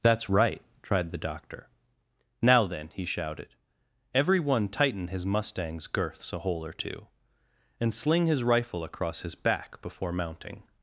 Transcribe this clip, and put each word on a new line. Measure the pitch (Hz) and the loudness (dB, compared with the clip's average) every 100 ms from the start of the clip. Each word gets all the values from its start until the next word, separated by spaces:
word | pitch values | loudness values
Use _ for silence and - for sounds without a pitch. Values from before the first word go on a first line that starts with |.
"That's | 117 113 - | 4 4 2
right," | 98 113 78 _ _ | 4 4 0 _ _
tried | - 95 85 | 0 0 0
the | 82 | -4
doctor. | 82 76 _ - - _ _ _ _ _ _ _ | -6 -8 _ -16 -16 _ _ _ _ _ _ _
"Now | 120 123 98 | 4 6 4
then," | 80 78 | -4 -8
he | - | -8
shouted, | 87 - 78 78 - _ _ _ _ _ _ | -6 -4 -4 -6 -12 _ _ _ _ _ _
"every | 131 151 190 | 0 4 2
one | 143 123 101 | 4 2 2
tighten | - 143 98 87 | 0 0 0 -4
his | 92 | -2
mustang's | 92 107 107 - 82 80 - | 0 0 -2 -6 -6 -6 -4
girths | - 85 - - | -4 -4 -6 -10
a | 87 | -6
hole | 92 85 | -4 -4
or | 80 | -6
two, | - - - - _ _ _ _ _ _ _ | -8 -10 -10 -14 _ _ _ _ _ _ _
and | 117 | -2
sling | - 147 170 | 0 2 2
his | 170 143 | 2 2
rifle | 120 120 117 85 | 4 2 2 -6
across | 82 - 85 - | -6 -4 -4 -2
his | 87 | -6
back | - 117 92 - - | -2 0 0 -4 -12
before | 92 - 90 | -12 -6 -4
mounting. | 90 85 80 - 101 - _ | -2 -4 -6 -12 -14 -18 _